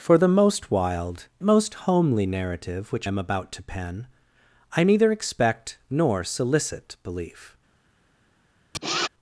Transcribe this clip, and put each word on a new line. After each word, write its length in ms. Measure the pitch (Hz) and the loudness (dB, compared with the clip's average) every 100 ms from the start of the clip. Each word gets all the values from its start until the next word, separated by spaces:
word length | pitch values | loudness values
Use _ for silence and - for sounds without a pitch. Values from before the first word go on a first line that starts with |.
For 160 | - 165 | 6 6
the 100 | 185 | 6
most 440 | 95 202 - - | 6 4 2 -2
wild, 560 | 101 90 87 87 87 - _ | 0 0 -2 -6 -10 -16 _
most 460 | 196 214 214 - - | 4 4 2 -6 0
homely 380 | 180 165 110 95 | 2 4 2 0
narrative 680 | 95 92 87 - 90 107 | -2 -4 -6 -8 -8 -6
which 160 | 117 | -6
am 140 | 101 98 | -4 -6
about 360 | 92 98 - | -4 -6 -6
to 80 | - | -16
pen, 440 | - 92 87 92 127 _ _ _ _ _ _ - | -12 -10 -8 -10 -14 _ _ _ _ _ _ 0
I 80 | |
neither 300 | 180 208 220 | 4 4 4
expect 640 | 214 - - 117 110 - - _ | 0 -6 0 0 0 -10 -18 _
nor 360 | 139 160 95 85 | 0 2 0 -4
solicit 720 | - 123 147 - - - - | -4 0 0 -2 -10 -16 -18
belief. 520 | - 90 82 - - _ _ _ _ _ _ _ _ _ _ _ _ - - - - _ | -10 -10 -10 -14 -20 _ _ _ _ _ _ _ _ _ _ _ _ -12 -6 -4 -4 _